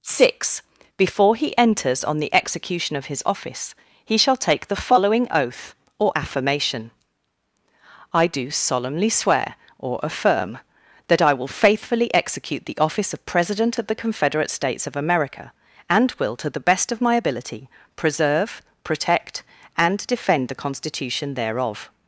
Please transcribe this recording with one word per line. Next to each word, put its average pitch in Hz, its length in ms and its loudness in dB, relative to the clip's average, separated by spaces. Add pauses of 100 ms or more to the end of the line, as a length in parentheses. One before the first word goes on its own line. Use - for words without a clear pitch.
Six, - 600 2 (340)
Before 202 380 4
he 277 240 -2
enters 202 440 2
on 156 140 -2
the 151 160 -2
execution - 640 -2
of 135 100 -6
his 139 180 -8
office, - 520 -6 (280)
he 220 140 0
shall 262 180 4
take - 320 0
the 202 80 -2
following 202 560 4
oath 127 440 -4 (240)
or 208 160 2
affirmation: 139 800 -2 (1200)
I 170 160 4
do 135 200 -4
solemnly 147 600 -2
swear - 480 0 (200)
(or 123 240 -6
affirm) 123 580 0 (500)
that 170 120 4
I 151 120 6
will 131 160 -2
faithfully 226 680 2
execute - 500 -2
the - 140 -8
office 156 340 0
of - 120 -12
President 208 520 0
of 208 120 -6
the 220 120 -4
Confederate 156 500 0
States - 360 -4
of 131 80 -8
America, 147 580 -2 (380)
and 240 220 4
will, 117 240 -2
to 147 140 -4
the 139 160 -4
best 185 260 2
of 220 80 -6
my 240 160 2
ability, 135 560 -4 (260)
preserve, 156 680 0 (220)
protect, - 600 -2 (340)
and 175 300 2
defend 156 400 0
the - 120 -8
Constitution 139 760 -6
thereof. 113 560 -4 (160)